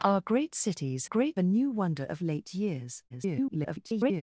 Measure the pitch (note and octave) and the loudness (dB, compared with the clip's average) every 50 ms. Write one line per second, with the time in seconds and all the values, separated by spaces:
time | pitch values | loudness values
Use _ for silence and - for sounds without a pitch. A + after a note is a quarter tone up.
0 | - G3 G3+ G3 F#3 - A3 C4 D4+ E4 - - - A3 F3 - D3 C3 C3 B2+ | 6 4 4 4 2 2 2 2 2 0 -4 -2 -2 -2 -2 -2 -2 -2 -2 -4
1 | - - - A3 C4 D4+ D#4+ - F#3 F3+ G3 A3+ C4+ C#4+ A#3+ G#3+ F#3+ F3 D#3 C#3+ | -6 -2 2 2 2 2 2 2 4 4 4 4 2 2 0 0 0 0 0 -2
2 | C3+ - - D3+ F3+ D#3+ D3+ D3 - - - F#3 G#3 G#3 D#3+ B2+ A#2+ B2+ - - | -4 -6 -4 -4 -2 -2 -2 -2 -6 -8 -6 -4 -2 -2 -2 -4 -6 -10 -12 -16
3 | _ _ B2+ B2 B2 G3 D#3 C3+ C4+ C4+ - D3+ D3 - D#3 - _ - A3+ G#3+ | _ _ -10 -4 -4 -2 0 0 -2 0 0 -2 -2 -2 -4 -8 _ -4 0 2
4 | A3+ C#4 G3 E3 - _ | 2 2 2 0 -2 _